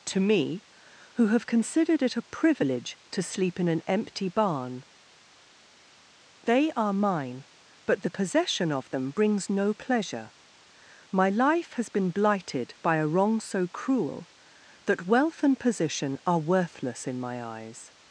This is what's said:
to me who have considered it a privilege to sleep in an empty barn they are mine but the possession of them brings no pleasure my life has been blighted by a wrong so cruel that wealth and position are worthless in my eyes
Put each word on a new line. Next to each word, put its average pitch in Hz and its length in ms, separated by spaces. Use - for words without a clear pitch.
to - 140
me 190 440
who 233 120
have 233 180
considered 311 560
it 247 160
a 233 40
privilege - 800
to 190 100
sleep 185 380
in 175 80
an 165 200
empty 196 420
barn 135 560
they 277 300
are 208 180
mine 156 520
but - 160
the 170 100
possession 196 600
of 135 180
them 135 220
brings 208 360
no 202 280
pleasure 131 560
my 190 180
life 277 440
has 226 160
been 190 200
blighted 190 720
by 165 140
a 156 120
wrong 202 320
so 185 280
cruel 196 600
that 190 200
wealth 254 380
and 277 160
position 151 680
are 175 140
worthless 160 680
in 127 140
my 120 420
eyes 113 320